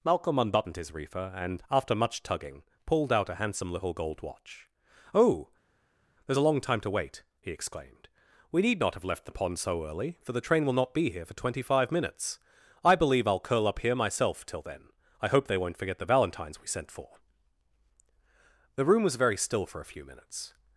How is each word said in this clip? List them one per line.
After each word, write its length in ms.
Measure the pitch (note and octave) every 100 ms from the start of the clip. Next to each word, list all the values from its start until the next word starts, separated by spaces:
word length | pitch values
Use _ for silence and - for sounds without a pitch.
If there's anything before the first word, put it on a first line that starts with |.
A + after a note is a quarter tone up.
Malcolm 360 | D#3+ F3 - C#3
unbuttoned 380 | A2 G#2 G2 F2
his 160 | D#2
reefer, 380 | D#2 C#2+ F#2 F#2+
and, 260 | F#2 F2+ F2+ -
after 240 | C3+ -
much 300 | G#2+ A#2 -
tugging, 400 | - F#2 C#2+ C#2 _ _
pulled 280 | - D#3+ C#3+
out 160 | A2+ G2
a 60 |
handsome 360 | F2 G#2+ - F#2
little 220 | F2 F2+
gold 280 | E2+ D#2+ D#2
watch. 480 | D2+ - - - - _ _ - -
"Oh, 360 | F#3+ A#3+ E2 - _ _ _ _ _ _ _ -
there's 120 | C3+
a 60 |
long 180 | D3+ D3
time 200 | - A#2
to 80 | G#2
wait!" 340 | G2 C#2+ - _ _
he 120 | -
exclaimed. 560 | D#2+ - D#2+ C2 - - _ _ _ _
"We 100 | E3
need 180 | A3+ G#3+
not 160 | G2+ G2
have 80 |
left 220 | F#2 E2+ -
the 60 |
pond 280 | - F#2 F2
so 260 | - F2 D2+
early, 320 | D#2+ C#3 E3+
for 100 | -
the 100 | A#2+
train 240 | - D#3+ C#3+
will 80 |
not 200 | B2+ C3
be 160 | D3+ D#3+
here 160 | F2 E2
for 100 | -
twenty 260 | B2+ A#2+
five 300 | A#2+ C3+ B2+
minutes. 480 | E3+ G#2+ - - - _ _ _ _
I 120 | E3 F#3
believe 320 | D3+ C3 G#2+
I'll 120 | F#2+
curl 280 | - A#2 G#2+
up 120 | -
here 160 | A#2 B2
myself, 500 | G#2 - A2 - -
till 160 | D#2+
then. 260 | D2+ D2 - _ _ _
I 60 | G#2
hope 200 | C#3 -
they 100 | F#2+
won't 200 | F2+ E2
forget 220 | F#2+ F#2
the 60 | F2+
valentines 540 | C3 A2 - D#2 -
we 80 | -
sent 220 | F#2 -
for." 300 | - - - _ _ _ _ _ _ _ _ _ _ _ _ _ _ _ -
The 100 | C3+
room 180 | A3+
was 120 | G3 A#2+
very 220 | B2+ G2+
still 280 | - A2+ F2
for 140 | D#2+
a 60 | D2
few 180 | -
minutes. 500 | C2+ B1 _ - - _ _